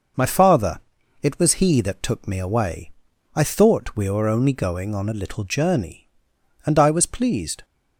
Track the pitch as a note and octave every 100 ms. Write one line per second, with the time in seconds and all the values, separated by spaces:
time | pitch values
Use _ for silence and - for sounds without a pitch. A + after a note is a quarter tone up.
0 | _ - B2+ - F#3+ D3+ G2 D#2 _ _
1 | _ _ D3 - E3 - F#3+ C3+ G2 -
2 | - A2+ - F#2 F#2 A#2 G2 E2 - -
3 | _ _ _ - D3+ - A3 D#3 - -
4 | G2 G2+ G#2+ A2+ C3+ C3 F#2+ F2 G2 G2+
5 | G2+ A2 F#2 - G2 - D#3+ D#3+ E2 -
6 | _ _ _ _ _ _ - D#3 D3+ D#3+
7 | - - B3 C3 D#2 - - _ _